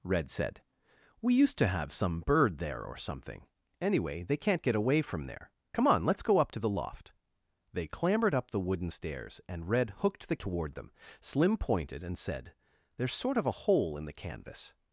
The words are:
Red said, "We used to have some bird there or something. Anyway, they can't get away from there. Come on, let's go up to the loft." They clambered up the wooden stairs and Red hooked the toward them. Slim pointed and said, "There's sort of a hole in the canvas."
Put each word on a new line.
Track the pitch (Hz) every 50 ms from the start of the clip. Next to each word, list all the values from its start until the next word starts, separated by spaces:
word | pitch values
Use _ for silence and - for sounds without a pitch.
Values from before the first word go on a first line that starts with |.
| -
Red | 85 95 87 76 64
said, | - - 71 55 - - _ _ _ _ _ _ _ _ _ _ _ _
"We | - 247 247
used | 254 285 277 - -
to | 131
have | 95 92 87 76 73
some | - - 104 90 82 82
bird | 80 - 143 160 147 107 82
there | 71 85 73 65 58 50
or | 50 62
something. | - - - 76 65 - - 53 - - _ _ _ _ _ _ _
Anyway, | - 202 208 135 87 73 71 85 90
they | 98 147
can't | - - 214 190 160 -
get | 131 107
away | 107 107 127 143 160
from | 151 - - 80 69
there. | 64 - - - _ _ _ _ _ -
Come | - 254
on, | 285 202 92 85
let's | 131 202 - -
go | - 202
up | 175 143 -
to | - 113
the | 101 110 101
loft." | 90 58 - - - - - _ _ _ _ _ _ _ _ _ _ _ _ -
They | 90 85
clambered | - - - - 180 202 226 226 202 147
up | 131 - _
the | - 101 92
wooden | 90 95 85 90 85
stairs | - - - 80 71 65 57 52 - - _
and | - 90 85 82 87
Red | 110 123 127 113 98 -
hooked | - 202 - _ - -
the | - -
toward | - 98 90 85 80 73 67
them. | - 52 52 _ _ - - - _
Slim | - - - 135 160 190 226 -
pointed | - - 113 90 73 - - 76 90
and | 87 90 -
said, | - - 78 65 62 - _ _ _ _ _ _ _ _ _
"There's | - 127 127 -
sort | - - 254 277 240
of | 156
a | 127 - - -
hole | - 196 151 101 80 73
in | 73 78
the | 76
canvas." | - - - 87 60 53 - - - - - - _ _ _ _